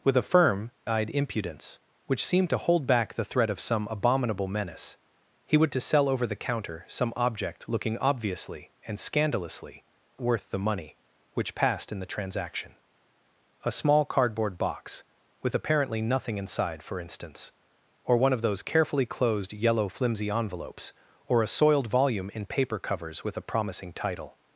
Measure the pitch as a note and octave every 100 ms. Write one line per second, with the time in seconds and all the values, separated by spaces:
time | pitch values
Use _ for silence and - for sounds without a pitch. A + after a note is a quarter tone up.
0 | C#3 B2 - F3+ D#3 G2+ A2+ _ - A2+
1 | G#2+ C#3+ C#3 A2 F2+ D2+ - - _ _
2 | - C3+ - F3+ F3+ A2+ - F3 C3 B2
3 | A2+ - G#2+ C3 A2 G2 - A2 G#2+ G#2+
4 | A#2+ C3+ A#2+ G2 F#2+ G#2 F#2 - - -
5 | _ _ _ _ _ D3+ D#3 C3 - D3
6 | C#3+ C3 A#2 G#2+ - A#2 G#2 E2 - -
7 | A#2+ A#2 A#2+ A2 F2+ - - A2+ A2+ A2
8 | C3 C3 A2 F2+ - D#2+ - _ - G#2
9 | - D3 D3+ A#2 E2+ - D2+ - _ _
10 | _ - A#2+ A#2 _ G2 G#2 G2 D2+ _
11 | _ _ _ - G#2+ - C3+ G2 - G2+
12 | F#2+ - F#2+ G2 F2 - - - _ _
13 | _ _ _ _ _ _ - - D3 D3
14 | C#3+ - B2 A2 G#2+ F2+ F#2+ D#2 - -
15 | - _ _ _ B2+ A#2+ - D#3 C3+ A2+
16 | A2 B2+ - G#2 G2 - F2+ D#2+ - F#2+
17 | E2+ - D#2+ C#2+ - _ _ _ _ _
18 | - A#2+ C3 B2 A2 G2+ - D#3+ D#3 C#3+
19 | B2+ - A#2+ G#2+ F#2+ G#2+ A2+ A#2 G2+ -
20 | B2 G#2+ G#2 G#2+ A2 F2+ C#2+ - - _
21 | _ _ - A#2+ A2 - D3+ D3 A#2 B2+
22 | C#3 G#2+ F#2+ A2 G2+ - C3+ A2+ - F#2+
23 | E2 D#2+ G#2+ G2+ - A2+ G#2 - F#2 -
24 | G2+ F2 D2 _ _